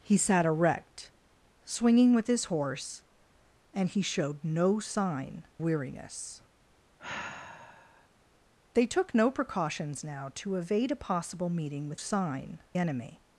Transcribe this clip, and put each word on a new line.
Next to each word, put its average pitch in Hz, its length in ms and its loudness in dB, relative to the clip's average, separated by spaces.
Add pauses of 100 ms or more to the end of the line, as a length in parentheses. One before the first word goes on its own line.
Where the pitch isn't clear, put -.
He 202 160 4
sat 180 280 4
erect, 160 680 0 (520)
swinging 240 500 6
with 226 140 4
his 240 180 2
horse, 139 580 -4 (720)
and 190 160 0
he 202 120 0
showed 147 420 -2
no 175 360 2
sign 180 680 -4 (160)
weariness. - 800 -6 (2250)
They 247 120 6
took 349 280 -2
no 233 180 6
precautions 156 720 -4
now 139 320 -10
to 196 200 -4
evade 208 360 0
a 285 40 0
possible 175 540 -4
meeting 147 380 -4
with 147 140 -8
sign 165 680 -4 (160)
enemy. 151 440 -4 (160)